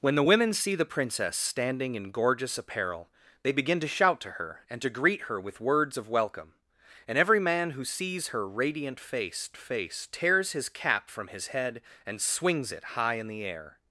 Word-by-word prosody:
When 140 0 +3
the 145 - +5
women 215 +7 +7
see 195 0 +2
the 165 -3 +1
Princess 130 -8 -1
standing 130 0 -1
in 100 -3 -8
gorgeous 125 +2 +1
apparel, 85 -2 -5 0.3
they 135 - +3
begin 155 +5 +2
to 155 - -1
shout 180 +2 +4
to - - -9
her, - - -9
and 120 0 -10
to 135 - 0
greet 175 - +3
her - - -4
with 100 +2 -11
words 140 +3 +2
of 110 - -7
welcome; 110 -2 -1 0.5
and - - -2
every 225 0 +8
man 170 -3 +1
who 135 -2 -8
sees 185 +5 -3
her 95 - -4
radiant 135 +5 -2
face - - -5
face - - -6
tears 190 +2 +3
his - - -3
cap - - 0
from - - -9
his - - -8
head 125 -3 -4 0.2
and 100 +2 -7
swings 155 - +2
it - - -10
high 115 0 0
in 110 -1 -6
the 110 -1 -8
air. 80 -5 -9
135 Hz, 200 wpm, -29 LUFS, 115-170 Hz, 0.5 s, every